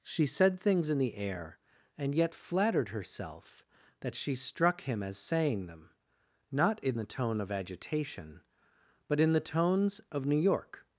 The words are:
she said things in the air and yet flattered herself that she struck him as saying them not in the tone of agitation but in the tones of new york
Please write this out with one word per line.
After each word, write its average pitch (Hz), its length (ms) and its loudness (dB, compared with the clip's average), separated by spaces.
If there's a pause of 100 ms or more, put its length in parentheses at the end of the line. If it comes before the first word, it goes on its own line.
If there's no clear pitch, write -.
she - 220 0
said 185 340 2
things 180 300 2
in 151 80 2
the 131 180 0
air 92 440 -6 (380)
and 143 180 -2
yet 165 180 2
flattered 180 560 0
herself 90 720 -8 (380)
that 123 140 -6
she 139 200 -4
struck 175 460 0
him 113 200 -2
as 98 160 -4
saying 143 500 0
them 82 240 -18 (600)
not 170 320 2
in 127 140 0
the 113 100 -2
tone 113 340 -2
of 98 120 -4
agitation 92 920 -6 (680)
but 147 120 2
in 160 140 6
the 160 60 6
tones 180 600 2 (120)
of 139 140 -2
new 147 120 4
york 165 480 0 (140)